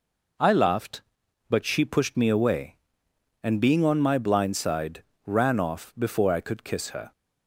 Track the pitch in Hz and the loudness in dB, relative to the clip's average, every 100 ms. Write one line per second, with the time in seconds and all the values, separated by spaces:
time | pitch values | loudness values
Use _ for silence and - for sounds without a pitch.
0 | _ _ _ _ 170 202 95 101 - - | _ _ _ _ 2 4 4 2 -6 -20
1 | _ _ _ _ _ 117 - - 143 - | _ _ _ _ _ -2 0 -2 0 0
2 | 135 - 113 107 117 78 67 _ _ _ | 0 0 2 2 2 0 -6 _ _ _
3 | _ _ _ _ 113 110 120 160 160 151 | _ _ _ _ -4 0 2 2 2 2
4 | 143 139 107 101 98 98 92 80 80 80 | 0 0 0 0 0 -2 -4 -4 -6 -10
5 | _ _ - 104 131 120 85 80 - - | _ _ -2 0 2 0 -2 -6 -12 -6
6 | 117 - 98 85 - 110 - 92 - - | -4 0 0 0 -4 -10 -6 -8 -8 -12
7 | - _ _ _ | -14 _ _ _